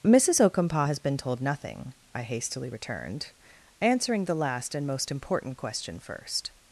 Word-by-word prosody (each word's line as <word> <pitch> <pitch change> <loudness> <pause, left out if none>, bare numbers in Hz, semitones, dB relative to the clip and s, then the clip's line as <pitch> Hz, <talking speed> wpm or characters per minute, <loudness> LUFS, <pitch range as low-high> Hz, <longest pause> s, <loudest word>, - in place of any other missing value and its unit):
"Missus 260 - +8
Ocumpaugh 175 - +5
has 145 0 0
been 140 0 -1
told 125 -1 -4
nothing," 140 -1 -4 0.2
I 125 - -5
hastily 120 +2 -4
returned, 110 -3 -8 0.5
answering 235 -3 +3
the 175 -2 0
last 140 -2 -2
and 145 -1 -3
most 135 +1 -1
important 140 -2 -4
question - - -6
first. - - -5
145 Hz, 150 wpm, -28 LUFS, 130-190 Hz, 0.5 s, Missus